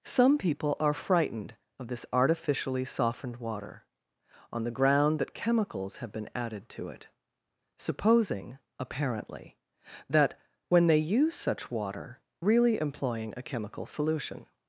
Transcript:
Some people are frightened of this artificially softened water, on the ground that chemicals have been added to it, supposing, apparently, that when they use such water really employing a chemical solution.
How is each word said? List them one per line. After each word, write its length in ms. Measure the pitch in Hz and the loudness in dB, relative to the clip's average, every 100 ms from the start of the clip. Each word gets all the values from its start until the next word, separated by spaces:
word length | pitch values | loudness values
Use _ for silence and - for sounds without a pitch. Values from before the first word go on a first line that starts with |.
Some 340 | - - 254 294 | 0 4 6 6
people 380 | 185 147 147 - | 2 0 0 2
are 140 | 151 | 0
frightened 600 | 147 - 180 160 110 95 - _ - | 0 2 2 2 -4 -8 -14 _ -14
of 80 | 120 | -8
this 180 | 120 - | -8 -2
artificially 760 | 127 135 165 - 135 - 127 | 2 2 2 0 -2 -2 -4
softened 520 | 127 - 117 - 127 120 | -4 0 -2 -2 -10 -8
water, 480 | 117 104 - 110 _ _ _ _ _ - - | -6 -6 -8 -16 _ _ _ _ _ -20 -8
on 120 | 113 | -4
the 80 | 117 | -4
ground 480 | 117 135 143 147 156 | 2 4 6 4 2
that 140 | - | -2
chemicals 640 | - 226 233 202 104 98 - | -2 0 0 0 -4 -6 -6
have 140 | 113 | -8
been 180 | 110 107 | -6 -6
added 320 | 123 117 107 - | -6 -6 -6 -10
to 200 | - 90 | -10 -8
it, 180 | 64 - _ _ _ _ _ _ - | -10 -18 _ _ _ _ _ _ -6
supposing, 800 | - 147 214 233 220 101 82 139 _ - | -6 0 4 4 4 -4 -6 -14 _ -10
apparently, 800 | 127 131 135 110 - - - _ _ _ - - - | -8 -2 -2 -2 -6 -12 -14 _ _ _ -20 -20 0
that 300 | 151 143 - _ _ _ | 2 2 0 _ _ _
when 180 | 175 170 | 4 6
they 100 | 156 | 4
use 380 | 156 226 311 | 2 2 2
such 360 | - - 107 - | 0 -4 -4 -4
water 480 | 117 101 98 - 120 _ _ | -6 -4 -6 -12 -14 _ _
really 400 | 180 233 240 226 | 2 4 4 2
employing 540 | 147 - 131 113 113 | -2 -2 -4 -2 -6
a 80 | 123 | -8
chemical 420 | - 123 107 - | -6 -6 -4 -8
solution. 600 | 104 - 151 156 - - 113 _ | -8 -2 -2 -2 -6 -12 -16 _